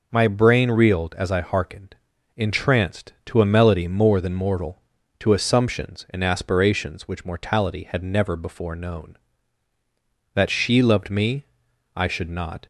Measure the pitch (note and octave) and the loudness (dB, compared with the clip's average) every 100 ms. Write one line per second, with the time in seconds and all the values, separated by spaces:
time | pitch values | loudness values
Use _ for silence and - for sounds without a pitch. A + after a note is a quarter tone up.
0 | _ A#2 A2 G2+ A2+ A#2+ B2 A2+ A2+ F2+ | _ 0 0 4 4 6 2 4 4 4
1 | E2 - F#2+ F#2 E2+ F#2+ F#2 G2 F#2+ _ | -4 -6 -4 -4 -2 -4 -4 -12 -20 _
2 | _ _ _ - G#2+ - - B2+ F2+ - | _ _ _ -6 -4 -2 0 2 0 -6
3 | - _ - A#2 G2+ G#2+ A2+ F#2 F2 F#2+ | -20 _ -2 2 4 6 4 4 -2 2
4 | A2 G2 F2+ F#2 F#2+ F#2 F2+ - _ _ | 2 2 -2 -4 -4 -4 -6 -12 _ _
5 | _ _ A2 G2+ - B2 B2 - - - | _ _ 2 2 2 0 0 -6 -10 -14
6 | - F#2 F#2 F2+ - F#2 G2 G#2 - E2+ | -12 -4 -2 -2 -2 2 2 2 -6 -12
7 | - F#2 F2+ F2 - A2 F#2+ F#2 F2 F2+ | -12 -10 -10 -12 -4 -2 -2 -6 -8 -8
8 | F#2 G2+ G2 E2 E2 - E2+ E2 F2 E2 | -2 -2 -2 -4 -8 -10 -10 -8 -10 -10
9 | D2+ - _ _ _ _ _ _ _ _ | -14 -20 _ _ _ _ _ _ _ _
10 | _ _ _ G2 F#2+ - - B2 A#2+ G#2 | _ _ _ -2 0 -2 2 4 4 2
11 | - G2 G#2+ C3+ _ _ _ _ _ - | 0 -2 -2 -4 _ _ _ _ _ -4
12 | F2+ - E2 F2 E2 F2 | -4 -4 -6 -6 -8 -10